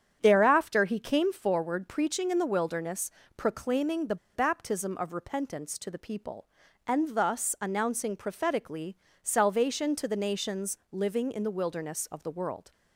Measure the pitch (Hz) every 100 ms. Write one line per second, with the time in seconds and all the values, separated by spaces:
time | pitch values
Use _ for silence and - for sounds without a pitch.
0 | _ _ 214 196 220 302 - 214 190 220
1 | - 294 370 381 202 175 165 175 190 -
2 | 311 - 370 349 311 190 165 170 165 190
3 | - _ _ - 220 - - 254 294 330
4 | 277 190 _ - 277 339 - 196 190 190
5 | 175 170 - 277 277 151 151 - - 175
6 | - 208 - 107 _ _ _ _ - 262
7 | 311 220 180 233 - - 196 196 226 233
8 | 220 202 208 - 330 269 - 156 165 -
9 | _ _ - 233 208 202 262 - 302 294
10 | 240 202 202 202 - 190 196 - _ 190
11 | 202 226 254 - 214 185 175 165 156 160
12 | - 156 165 165 180 101 - _ _